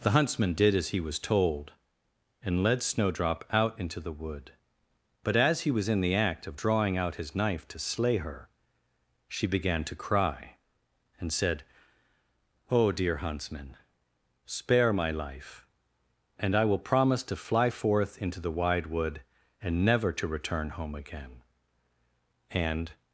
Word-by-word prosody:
The -, -, +3 dB
Huntsman 125 Hz, -10 st, +3 dB
did 105 Hz, +4 st, +5 dB
as 95 Hz, -4 st, +1 dB
he 100 Hz, -, -1 dB
was 80 Hz, -3 st, -3 dB
told 80 Hz, -9 st, +1 dB, 0.7 s
and 90 Hz, +1 st, 0 dB
led 125 Hz, +4 st, +3 dB
Snowdrop 85 Hz, -8 st, 0 dB
out 110 Hz, +1 st, +2 dB
into 85 Hz, -2 st, -5 dB
the 85 Hz, 0 st, -7 dB
wood, 75 Hz, -3 st, -10 dB, 0.7 s
but -, -, +2 dB
as 155 Hz, +7 st, +5 dB
he 150 Hz, -, +1 dB
was 110 Hz, -6 st, 0 dB
in 110 Hz, -4 st, +2 dB
the 90 Hz, +1 st, +2 dB
act 100 Hz, -5 st, +1 dB
of 70 Hz, -, -10 dB
drawing 105 Hz, +2 st, +2 dB
out 90 Hz, -2 st, -1 dB
his 80 Hz, -1 st, -9 dB
knife 100 Hz, -5 st, -1 dB
to -, -, -13 dB
slay 120 Hz, 0 st, +1 dB
her, 80 Hz, -, -9 dB, 0.8 s
she -, -, -2 dB
began 90 Hz, -5 st, 0 dB
to -, -, -7 dB
cry, 95 Hz, -9 st, -1 dB, 0.6 s
and 80 Hz, -3 st, -4 dB
said: -, -, 0 dB, 1.1 s
'Oh, 115 Hz, -5 st, +5 dB
dear 90 Hz, -2 st, 0 dB
Huntsman, 75 Hz, -4 st, -8 dB, 0.7 s
spare 120 Hz, -, +3 dB
my 80 Hz, -4 st, 0 dB
life, 70 Hz, -3 st, -9 dB, 0.7 s
and 100 Hz, +1 st, 0 dB
I 110 Hz, -, +5 dB
will 100 Hz, -3 st, +3 dB
promise 130 Hz, -1 st, +3 dB
to -, -, -5 dB
fly 115 Hz, +2 st, +2 dB
forth 105 Hz, -3 st, 0 dB
into 90 Hz, -1 st, -4 dB
the 85 Hz, -1 st, -3 dB
wide 90 Hz, 0 st, +1 dB
wood 80 Hz, -1 st, -3 dB, 0.4 s
and 85 Hz, +1 st, 0 dB
never 115 Hz, 0 st, +4 dB
to -, -, -3 dB
return 80 Hz, 0 st, -3 dB
home 80 Hz, -3 st, -8 dB
again. 70 Hz, -4 st, -13 dB, 1.1 s
And 80 Hz, -2 st, -2 dB
90 Hz, 155 wpm, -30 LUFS, 80-110 Hz, 1.1 s, did